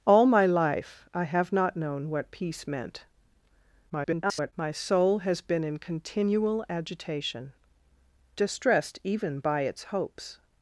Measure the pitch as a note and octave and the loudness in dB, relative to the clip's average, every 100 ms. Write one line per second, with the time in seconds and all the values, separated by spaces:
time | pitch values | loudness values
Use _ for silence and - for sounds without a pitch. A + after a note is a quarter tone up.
0 | - G#3 B3+ A3 F#3+ F3 D#3+ C#3+ - - | 8 8 8 6 6 4 2 0 -6 -20
1 | _ F3 E3 F3 F3+ F#3+ F#3 F3 D#3 C#3+ | _ -6 -2 0 0 0 0 -2 -6 -6
2 | D3+ D3+ - - F3 D#3+ - C#3 - - | -4 -6 -6 -8 -8 -8 -8 -8 -8 -14
3 | _ _ _ _ _ _ _ _ _ D#3 | _ _ _ _ _ _ _ _ _ -6
4 | C#3+ E3 G3 - C#3+ - D#3 D3+ - F#3 | -2 0 0 -2 -6 -4 -6 -6 0 4
5 | F#3 G#3 F#3 F3 - E3+ D#3 D3+ - D#3+ | 4 2 0 -4 -2 -2 -2 -6 -6 -8
6 | - G#3+ G3+ G#3 G#3+ A3 - E3+ E3 F3 | -4 -2 2 2 0 -2 -4 -6 -6 -10
7 | - D3 - A#2 C3+ _ _ _ _ _ | -8 -6 -6 -10 -14 _ _ _ _ _
8 | _ _ _ - G3+ - C4 F#3 - - | _ _ _ -2 -2 0 2 2 0 -8
9 | F#3+ G#3+ F3 C#3 D3+ D3 C3+ - - G3 | -4 -2 -2 -2 -2 0 -2 -4 -6 -4
10 | D3 - - - _ _ | -4 -8 -18 -18 _ _